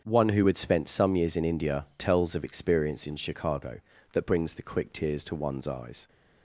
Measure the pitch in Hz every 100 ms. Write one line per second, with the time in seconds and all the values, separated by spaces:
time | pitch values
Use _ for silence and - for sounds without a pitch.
0 | 110 117 110 104 98 92 - 87 73 -
1 | 98 92 82 85 82 80 78 71 71 -
2 | - 90 85 82 71 - - 82 76 69
3 | 76 73 - - 82 71 65 58 _ _
4 | _ - - 90 80 - - 92 - -
5 | 78 73 - 80 73 67 71 65 60 62
6 | - _ _ _